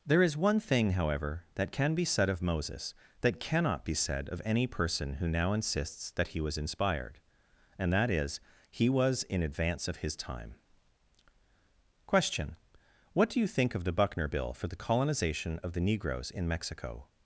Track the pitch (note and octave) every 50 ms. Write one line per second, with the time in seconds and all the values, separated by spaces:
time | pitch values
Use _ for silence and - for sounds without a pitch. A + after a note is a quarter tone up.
0 | _ C#3+ D3 F3 F#3 E3 C#3+ D3+ F3 G3+ G#3+ A3 - - C3+ B2 A2+ G2+ F#2 F#2+
1 | E2 D2+ D2 C#2+ D2 D2 D2+ E2 - _ _ - G2 - - - C3+ D3+ D#3+ E3+
2 | F3 - - - G2 F#2+ F#2 F2 F#2 F2 E2 D#2 D2 - - - - - - -
3 | - - _ - - A#2+ G2 - - - D#3 E3 E3+ C#3 F2+ C#2+ - - D#2 -
4 | - - C#2+ C#2 C#2+ - - - - A2 A2 A#2 B2+ B2 - - F2 E2 - -
5 | E2 C#2 C#2 D2 F#2 E2 E2 E2 E2+ F#2 G#2+ G#2+ G#2+ - - D2 C#2+ - - -
6 | - - _ - F2 - - E2 D#2 D2+ - D#2 D2+ D2+ - - G2 G2 E2+ C#2
7 | B1 A1+ - - _ _ _ _ _ _ _ _ _ _ _ - G2 F2 F2+ G2
8 | A#2 A#2+ F#2+ D#2 C#2+ C#2+ - - - - - - - _ - - A2+ B2+ C3+ C3
9 | B2+ C3 C3 B2 - - G2 F2+ E2 D2 D2 - E2 E2+ E2+ - - - E2 -
10 | - D#2 - - - - B1+ A#1 A1 A1 - _ _ _ _ _ _ _ _ _
11 | _ _ _ _ _ - _ _ _ _ _ _ _ _ _ _ _ _ _ _
12 | _ - - - - - - - D#2+ D2 D#2 - _ _ - - _ _ _ _
13 | _ _ _ D#3+ G#3+ A3+ - C4 A3 F#3 - - B2 B2 - G2 E2+ F#2 F2 G#2
14 | G2+ - - F2 D#2 C#2+ D#2 C#2+ B1+ A#1+ - - - E2+ - - - - A2+ B2
15 | C3+ D3+ D3 - F2+ D#2+ D2+ - - E2+ D#2+ - - F2+ E2 F2+ F2 G2+ A2 G#2
16 | - D#2 B1+ B1 B1+ - - E2+ F2 E2 E2 E2 - - D#2+ - - B1 A1+ A1+
17 | C2 _ _ _ _